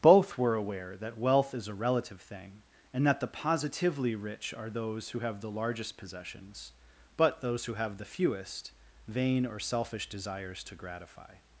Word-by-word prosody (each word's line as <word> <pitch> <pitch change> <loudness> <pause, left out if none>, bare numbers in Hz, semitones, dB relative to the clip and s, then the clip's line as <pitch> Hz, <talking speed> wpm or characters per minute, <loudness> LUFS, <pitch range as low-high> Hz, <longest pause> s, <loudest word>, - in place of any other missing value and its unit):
Both 190 +3 +11
were 120 -2 +4
aware 95 -3 -4
that 110 +3 -8
wealth 135 +3 +5
is 120 -5 -5
a 105 - -6
relative 115 -3 0
thing, 100 +2 -15 0.3
and 130 +3 +3
that 140 0 +5
the 125 - -1
positively 150 -4 +1
rich 105 0 -6
are 110 0 -8
those 110 -1 -4
who 120 - -4
have 115 -4 -4
the 110 -1 -7
largest 110 0 -3
possessions 95 -3 -11 0.5
but 160 0 +6
those 120 -2 -1
who 115 - -4
have 110 -2 -3
the 105 - -10
fewest 100 - -2 0.4
vain 130 +2 +2
or 110 -4 -7
selfish 115 0 -2
desires 95 -2 -7
to - - -12
gratify. 90 -2 -13
110 Hz, 170 wpm, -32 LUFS, 100-125 Hz, 0.5 s, Both